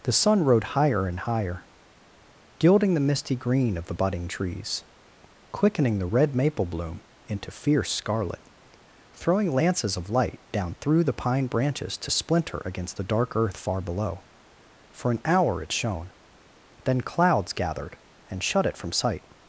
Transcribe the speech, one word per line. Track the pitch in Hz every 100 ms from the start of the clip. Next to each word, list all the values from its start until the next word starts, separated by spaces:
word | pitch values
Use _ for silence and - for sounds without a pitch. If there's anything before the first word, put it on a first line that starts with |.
The | -
sun | - 214 214
rode | 143 117
higher | - 139 147 104
and | 95 90
higher, | - 113 95 90 - - - - - - - - - -
gilding | 160 202 202
the | 160
misty | 139 143 -
green | 131 123 135 123 87
of |
the | 82
budding | 85 95 90 87
trees, | - 92 87 - - - - - - - - -
quickening | - 208 208 131 101
the |
red | 90 113 147
maple | 127 147 - 87
bloom | 85 82 90 - - -
into | 101 -
fierce | - - 147 -
scarlet, | - - 110 90 - - - - - - - -
throwing | - - 190 202
lances | 131 165 180 104 92
of | 90
light | 120 95 - -
down | 107 90 -
through | 143 160
the | 160
pine | - 123 131 127
branches | 113 143 - - -
to | -
splinter | - - 165 156 76
against | 95 92 87 -
the |
dark | 92 110 120 110
earth | 110 -
far | - 95
below. | 92 90 104 85 - - - - - - -
For | - 123
an | 117
hour | 156 185 143 85
it | 80
shone; | - 117 87 90 - - - - - - -
then | - 127
clouds | - - 180 131 90
gathered | - 90 73 71 - - - -
and | 95
shut | - 196 98
it | -
from | 110
sight. | - 123 90 - -